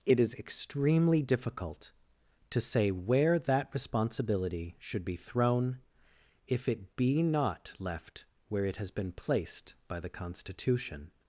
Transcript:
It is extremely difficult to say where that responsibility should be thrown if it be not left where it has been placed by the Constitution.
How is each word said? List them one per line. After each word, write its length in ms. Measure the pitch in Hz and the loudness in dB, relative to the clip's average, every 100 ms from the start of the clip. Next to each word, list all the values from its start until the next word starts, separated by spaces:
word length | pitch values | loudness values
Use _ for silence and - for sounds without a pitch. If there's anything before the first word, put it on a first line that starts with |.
It 140 | - 123 | 4 4
is 140 | 113 | 4
extremely 880 | - - - - 143 143 160 165 165 | 0 -8 -8 -6 0 4 4 4 4
difficult 720 | 135 127 117 - 85 78 - _ _ _ _ _ _ | 2 0 0 -6 -8 -8 -16 _ _ _ _ _ _
to 100 | - | -2
say 300 | - 123 104 | 0 2 2
where 480 | 92 92 131 156 170 | 0 2 4 4 2
that 300 | - 135 131 | 2 0 0
responsibility 1000 | 135 - - 110 - 110 101 92 85 85 - | -6 -2 0 0 -2 0 0 0 -4 -8 -12
should 240 | - 101 | -6 -6
be 120 | 90 87 | -4 -6
thrown 640 | - 123 120 123 127 127 _ _ _ _ _ _ - | -4 2 2 2 0 -4 _ _ _ _ _ _ -4
if 200 | 123 - | -2 0
it 280 | 113 95 - | -2 -6 0
be 260 | 127 143 | 2 4
not 520 | 165 151 127 82 - - | 2 2 0 -2 -14 -8
left 460 | 92 82 - - - _ _ | -6 -6 -10 -20 -20 _ _
where 180 | 104 98 | 0 0
it 120 | - | -2
has 140 | 98 | -6
been 200 | - 95 | -4 -6
placed 640 | - - 127 85 - - - _ | -6 0 0 0 -10 -14 -20 _
by 120 | 87 | -8
the 100 | 85 | -8
Constitution. 1000 | - 90 87 - 90 - 123 - 73 76 _ | -8 -10 -8 -12 -6 0 0 -2 -12 -14 _